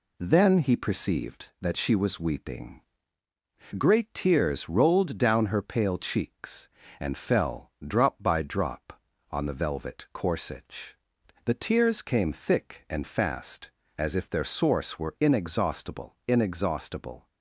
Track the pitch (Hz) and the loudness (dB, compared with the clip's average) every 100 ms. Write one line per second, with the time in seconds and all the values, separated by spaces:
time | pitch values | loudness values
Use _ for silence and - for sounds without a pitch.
0 | _ _ 90 165 202 185 131 120 - 95 | _ _ 2 6 6 4 4 2 0 -2
1 | - 78 58 - - _ 87 85 - 104 | 0 -2 -2 -12 -20 _ -4 -2 0 2
2 | 98 - 82 71 - 62 60 65 _ _ | 2 0 -2 -2 -6 -10 -12 -16 _ _
3 | _ _ _ _ _ _ - 98 147 220 | _ _ _ _ _ _ -12 0 4 4
4 | 214 - 185 160 82 71 - 87 151 180 | 2 -2 4 4 4 0 -2 2 4 4
5 | 180 101 117 113 104 104 - 120 101 90 | 0 2 2 4 2 0 -2 0 0 -2
6 | - 110 - _ - - - _ - - | -2 -2 -2 _ -14 -14 -18 _ -20 -8
7 | 71 67 - 117 73 58 - _ 73 104 | -6 -6 0 2 2 -4 -14 _ -4 2
8 | 135 _ 98 80 73 95 78 62 - - | 2 _ 0 0 0 -2 -2 -4 -16 -20
9 | _ _ _ 73 73 67 78 69 64 - | _ _ _ -4 -4 -2 -4 -4 -8 -12
10 | - - 92 82 - 65 _ - - _ | -16 -4 -2 -2 -6 -12 _ -18 -18 _
11 | _ _ _ _ - 240 - 226 233 220 | _ _ _ _ -2 -2 2 4 4 0
12 | - 117 85 73 - 185 _ - _ 78 | 0 2 2 -2 0 0 _ -20 _ -6
13 | - - 95 62 - - - _ _ - | -4 -2 -2 -2 -10 -16 -18 _ _ -4
14 | 78 87 - 82 73 - 160 92 - - | -2 -2 -2 -4 -4 0 2 2 -2 -6
15 | 80 - 151 123 82 113 87 - - - | -6 0 2 2 0 -2 -2 -2 -10 -10
16 | - _ - 120 104 87 95 73 - 76 | -14 _ 0 2 2 0 -2 -2 -6 -10
17 | 60 60 _ _ | -10 -16 _ _